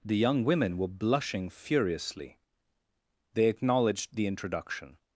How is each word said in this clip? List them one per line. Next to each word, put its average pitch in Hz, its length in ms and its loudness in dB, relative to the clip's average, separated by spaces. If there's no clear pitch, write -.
The 107 140 0
young 120 260 2
women 120 340 0
were 92 100 0
blushing 104 600 -2
furiously 87 880 -4
they 113 140 4
acknowledged 117 680 2
the 107 120 0
introduction. 87 720 -6